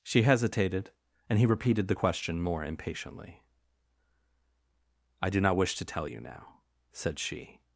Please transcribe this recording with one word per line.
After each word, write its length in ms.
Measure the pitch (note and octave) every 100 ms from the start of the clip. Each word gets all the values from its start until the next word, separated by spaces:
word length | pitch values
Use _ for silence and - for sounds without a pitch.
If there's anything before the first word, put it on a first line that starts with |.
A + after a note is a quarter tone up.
She 200 | - B2+
hesitated, 680 | A#2 B2 A#2 - F#2+ F#2+ - _ _ _ _
and 100 | G#2+
he 60 |
repeated 420 | A#2 A2 B2 G#2+ G2
the 80 |
question 480 | - F#2 F2 - E2+
more 220 | F2 E2
impatiently. 800 | D2+ D#2+ - D#2+ - D#2 - - _ _ _ _ _ _ _ _ _ _ _ _ _ _ _ _ _ _
'I 80 | F#2
do 100 | G2
not 160 | G2 F2+
wish 200 | F#2 -
to 100 | F#2
tell 220 | F2+
you 140 | D2+ A1
now,' 420 | B1 - - _ _ _ _
said 280 | - E2 D2+
she. 420 | - - C3 - _